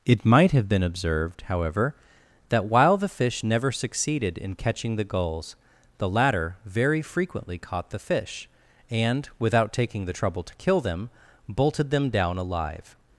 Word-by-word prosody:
It 120 -5 +4
might 155 +12 +8
have 130 -8 +3
been 95 -2 +2
observed, 85 -1 -2
however, 90 - -1 0.5
that 115 -4 +2
while 125 - +7
the 200 0 -2
fish 125 -7 -2
never 115 +4 +1
succeeded 130 - -2
in 95 -1 -8
catching 115 -2 -3
the 110 - -1
gulls, 85 -5 -4 0.4
the - - -2
latter 80 +4 +2
very 130 +10 +1
frequently 160 - -5
caught 90 +1 -7
the - - -8
fish, - - -4 0.4
and, 120 +4 0
without 115 -2 +2
taking 115 -5 -2
the 90 - -5
trouble 90 -2 -3
to - - -17
kill 185 -1 +2
them, 100 +4 -5 0.4
bolted 145 +5 0
them 140 -2 +2
down 95 -5 0
alive. 85 -4 -6
110 Hz, 160 wpm, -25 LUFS, 90-130 Hz, 0.5 s, might